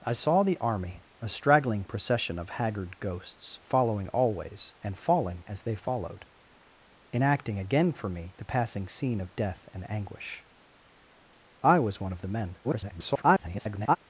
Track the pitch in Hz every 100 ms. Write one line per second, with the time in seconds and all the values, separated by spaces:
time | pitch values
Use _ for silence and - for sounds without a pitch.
0 | - 120 - 175 196 175 117 104 90 92
1 | - - 113 - 139 147 135 104 90 110
2 | - 120 - 87 85 - 117 107 90 -
3 | 113 92 - - - - - 131 120 104
4 | 95 - 123 92 80 101 - - 104 92
5 | - 175 95 87 - 101 - 107 - 123
6 | 82 - - _ _ - _ _ _ _
7 | _ 120 135 143 - 101 95 139 175 -
8 | 104 87 85 - - 131 113 101 92 -
9 | 135 110 90 - 104 87 - 92 92 107
10 | 101 - - - - - - - - -
11 | _ - - - _ - 139 175 113 95
12 | 95 90 95 110 92 92 - 117 98 87
13 | - 139 151 185 - 95 107 101 110 170